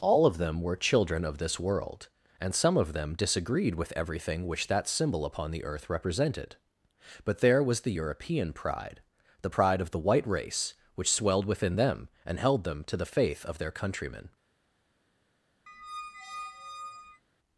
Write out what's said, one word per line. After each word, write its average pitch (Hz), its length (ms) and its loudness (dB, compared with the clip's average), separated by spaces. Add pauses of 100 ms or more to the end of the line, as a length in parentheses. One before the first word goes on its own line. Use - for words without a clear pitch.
All 123 240 6
of 95 140 4
them 82 220 0
were 87 140 0
children 90 480 2
of 76 140 -4
this 80 220 -4
world, - 500 -2 (300)
and 92 160 -2
some 175 200 4
of 82 180 4
them 76 220 -2
disagreed 104 600 0
with 82 180 -2
everything 82 540 -2
which 82 180 -2
that 98 220 0
symbol 110 380 0
upon 78 260 -4
the 80 120 -4
earth 73 280 -6
represented. 92 640 0 (680)
But 104 160 -2
there 127 220 6
was 123 200 2
the 110 120 -2
European 80 640 -2
pride, - 480 -6 (400)
the 95 80 -2
pride 95 340 4
of 87 100 -4
the - 80 -2
white 101 280 4
race 76 480 -4 (180)
which - 180 -2
swelled 98 360 2
within 95 300 0
them, 107 340 0 (160)
and 87 120 -4
held 127 260 2
them 78 200 -6
to - 140 -6
the 85 80 -4
faith 107 400 -2
of - 120 -8
their 78 140 -6
countrymen. 65 580 -8 (3250)